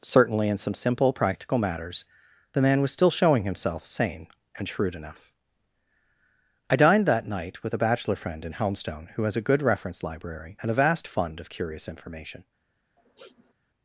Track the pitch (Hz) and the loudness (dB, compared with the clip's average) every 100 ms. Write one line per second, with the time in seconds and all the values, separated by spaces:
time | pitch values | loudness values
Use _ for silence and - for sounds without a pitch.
0 | - 131 117 107 104 104 - 101 123 123 | 6 6 6 2 0 0 -2 -2 -2 2
1 | 131 - 98 92 - 127 101 82 85 - | 2 2 -2 -2 -2 0 0 -4 -8 -10
2 | - _ _ _ _ 139 135 139 139 - | -14 _ _ _ _ 2 4 4 2 4
3 | 180 - 175 131 98 90 92 82 - - | 2 4 4 4 2 -2 -2 -4 -6 -2
4 | 110 85 82 _ _ - 98 - 98 85 | -2 -4 -16 _ _ -10 -8 -2 -2 -4
5 | 76 - _ _ _ _ _ _ _ _ | -14 -16 _ _ _ _ _ _ _ _
6 | _ _ _ _ _ _ _ 131 147 208 | _ _ _ _ _ _ _ 6 6 6
7 | 185 113 104 98 85 - 113 107 113 120 | 4 0 0 -6 -6 -8 -6 0 0 0
8 | - 98 - 78 82 80 107 98 - 76 | -2 -4 -4 -8 -10 -4 -2 -2 -6 -10
9 | 82 - 107 113 104 143 135 98 95 - | -10 -4 -2 -2 0 2 2 0 -4 -8
10 | 85 80 87 80 80 101 113 113 147 165 | -8 -8 -10 -12 -14 -8 -2 2 2 0
11 | - - 85 80 - - 85 78 - 80 | -4 -4 -4 -6 -14 -8 -8 -6 -8 -10
12 | - 80 78 - _ _ _ _ _ _ | -14 -14 -14 -18 _ _ _ _ _ _
13 | _ - - _ _ _ _ _ | _ -20 -20 _ _ _ _ _